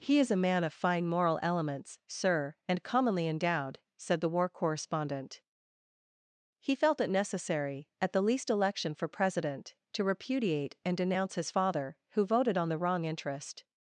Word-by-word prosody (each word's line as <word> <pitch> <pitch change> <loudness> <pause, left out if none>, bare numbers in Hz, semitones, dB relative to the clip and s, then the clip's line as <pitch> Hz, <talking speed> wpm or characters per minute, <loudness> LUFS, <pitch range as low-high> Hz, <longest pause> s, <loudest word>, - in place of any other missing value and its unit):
'He 285 +1 +4
is 270 -5 +4
a - - +5
man 185 -1 +3
of 160 -2 -2
fine 175 -1 +1
moral 170 -1 +3
elements, 165 -5 -2
sir, 160 -6 0
and 180 -1 0
commonly 230 -10 +2
endowed,' 155 -4 -1 0.2
said 175 -2 0
the 170 0 +1
war 180 +2 +1
correspondent. 155 -5 -3 1.2
'He 275 - +1
felt 305 +2 +3
it - - +1
necessary, 160 -8 -1
at 185 -1 +1
the 190 -1 +3
least 240 +6 +1
election 195 -7 +1
for 165 - -3
President, 170 -6 -2 0.2
to 215 - 0
repudiate 195 - -1
and 180 0 0
denounce 185 +1 0
his 170 - -3
father, 180 -8 0
who 210 -1 +2
voted 230 0 +3
on 170 -2 +1
the 160 -1 -1
wrong 175 -1 0
interest. 145 -3 -6
175 Hz, 165 wpm, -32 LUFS, 155-195 Hz, 1.2 s, a